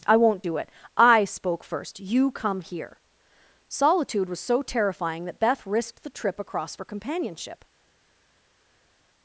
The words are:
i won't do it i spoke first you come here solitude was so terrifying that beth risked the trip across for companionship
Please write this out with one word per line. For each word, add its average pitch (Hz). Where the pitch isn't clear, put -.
i 220
won't 220
do 165
it -
i 226
spoke 175
first -
you 254
come 196
here 165
solitude 277
was 180
so 254
terrifying 175
that 170
beth 240
risked 214
the 285
trip -
across 165
for 185
companionship 208